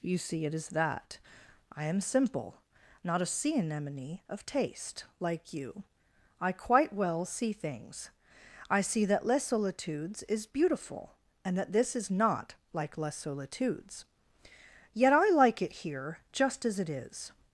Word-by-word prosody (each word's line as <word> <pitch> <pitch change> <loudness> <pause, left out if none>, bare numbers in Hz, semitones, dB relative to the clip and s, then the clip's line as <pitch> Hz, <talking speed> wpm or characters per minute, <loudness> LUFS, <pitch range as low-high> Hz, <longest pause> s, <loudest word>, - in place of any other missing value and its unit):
You 180 - 0
see 165 -2 -3
it 150 - -3
is 160 -1 -5
that; 160 -2 -1 0.5
I 150 - -6
am 175 +6 0
simple; 260 +4 0 0.4
not 175 +1 +1
a - - +1
sea 290 - +1
anemone 150 - -4
of 205 - -9
taste, 280 - -3 0.2
like 170 -1 -4
you. 165 +7 -9 0.6
I 185 +1 0
quite 255 +5 +5
well 180 -4 0
see 220 +5 -2
things. 155 - -9 0.6
I 200 - +5
see 210 +3 +2
that 205 0 +2
Les 265 +4 +4
Solitudes 190 - -2
is 215 0 -2
beautiful, 305 +11 -1 0.3
and 190 -1 -1
that 195 - -3
this 245 +3 +3
is 205 -4 -4
not 210 +2 +2 0.2
like 155 -1 -5
Les 150 -1 -4
Solitudes. 140 - -5 0.9
Yet 260 +4 +7
I 315 +8 +8
like 255 - +7
it 180 - -4
here 150 0 -7
just 270 -1 +1
as 215 -4 0
it 190 - -1
is." 135 -5 -8
190 Hz, 155 wpm, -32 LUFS, 160-230 Hz, 0.9 s, I